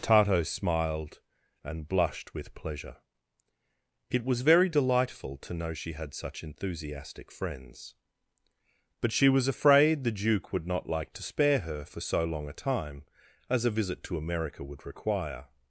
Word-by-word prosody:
Tato 100 Hz, -5 st, +6 dB
smiled 80 Hz, -2 st, -2 dB, 0.4 s
and 75 Hz, +1 st, -7 dB
blushed 90 Hz, -2 st, 0 dB
with -, -, -9 dB
pleasure. 75 Hz, -2 st, -8 dB, 1.1 s
It 125 Hz, -2 st, 0 dB
was 125 Hz, -2 st, +1 dB
very 165 Hz, +7 st, +7 dB
delightful 130 Hz, -, +1 dB
to 70 Hz, -, -10 dB
know 85 Hz, -1 st, -4 dB
she 80 Hz, +1 st, -6 dB
had 75 Hz, -2 st, -8 dB
such -, -, -7 dB
enthusiastic 75 Hz, -2 st, -7 dB
friends. 65 Hz, -1 st, -8 dB, 1.0 s
But 120 Hz, -, 0 dB
she 135 Hz, +4 st, +6 dB
was 135 Hz, -1 st, +4 dB
afraid 145 Hz, +2 st, +6 dB
the 120 Hz, -, +1 dB
Duke 105 Hz, -2 st, 0 dB
would 90 Hz, -2 st, -2 dB
not 90 Hz, 0 st, -2 dB
like 80 Hz, -2 st, -3 dB
to -, -, -9 dB
spare 145 Hz, -2 st, +3 dB
her 75 Hz, -5 st, -6 dB
for -, -, -11 dB
so 80 Hz, -, 0 dB
long 75 Hz, -3 st, -4 dB
a -, -, -10 dB
time 75 Hz, -, -3 dB, 0.5 s
as 125 Hz, -2 st, +2 dB
a 120 Hz, -, +3 dB
visit 105 Hz, -4 st, -2 dB
to 90 Hz, -, -4 dB
America 80 Hz, -2 st, -4 dB
would 70 Hz, 0 st, -12 dB
require. 65 Hz, +4 st, -3 dB
85 Hz, 155 wpm, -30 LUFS, 80-125 Hz, 1.1 s, very